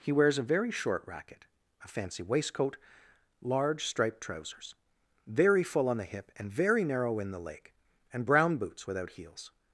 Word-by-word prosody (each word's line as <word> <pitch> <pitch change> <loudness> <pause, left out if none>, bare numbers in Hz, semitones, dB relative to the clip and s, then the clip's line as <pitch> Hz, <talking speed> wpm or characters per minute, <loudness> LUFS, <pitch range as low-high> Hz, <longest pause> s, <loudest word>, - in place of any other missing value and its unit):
He 145 - -3
wears 145 -1 +5
a - - -1
very 190 - +1
short 470 - -2
racket, - - -15 0.4
a - - -16
fancy - - -7
waistcoat, 140 -2 -1 0.6
large 140 +5 0
striped 110 0 0
trousers, 80 -1 -10 0.5
very 190 - +5
full 135 -6 0
on 120 -1 +1
the 105 - -6
hip 100 0 -12
and 105 -2 -9
very 205 - +3
narrow 125 -7 -1
in 100 -1 -6
the 95 -2 -9
leg, 85 - -13 0.4
and 120 0 -5
brown 155 +4 +6
boots - - -8
without 95 -2 -6
heels. - - -15
135 Hz, 175 wpm, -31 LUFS, 110-155 Hz, 0.6 s, brown